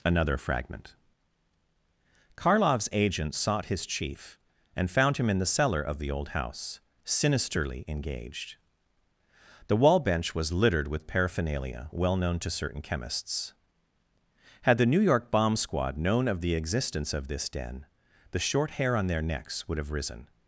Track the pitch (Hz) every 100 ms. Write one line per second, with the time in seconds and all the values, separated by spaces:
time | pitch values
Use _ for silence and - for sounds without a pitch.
0 | 85 85 76 67 - 62 60 50 - _
1 | _ _ _ _ _ _ _ _ _ _
2 | _ _ _ - 170 214 180 123 - 104
3 | 104 - 78 - - 104 - 95 - -
4 | 69 - - - _ _ _ - 90 -
5 | 135 139 117 95 90 - 143 80 73 73
6 | 73 69 71 80 60 - - - _ _
7 | - - 147 135 - 90 69 64 - 76
8 | 71 62 58 - - - _ _ _ _
9 | _ _ _ _ - - - 107 139 180
10 | 117 90 101 82 80 87 113 82 71 76
11 | - 92 90 - 80 71 67 60 69 85
12 | 90 92 90 85 - - 78 73 - 71
13 | 58 - - - - _ _ _ _ _
14 | _ _ _ _ - - - 117 120 165
15 | 208 123 - 107 110 107 - 73 67 69
16 | 87 117 127 92 87 82 80 113 - 80
17 | 71 76 67 71 - 71 60 65 - _
18 | _ _ _ 92 - 139 151 - 131 117
19 | 95 80 80 69 - - - 78 73 76
20 | 69 58 67 _